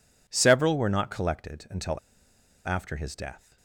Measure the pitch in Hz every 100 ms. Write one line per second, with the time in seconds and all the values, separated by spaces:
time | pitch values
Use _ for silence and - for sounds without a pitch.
0 | _ _ _ - 127 131 156 151 110 98
1 | - - 87 78 - 76 - 92 85 78
2 | _ _ _ _ _ _ - 92 - 78
3 | 76 - 67 - _ _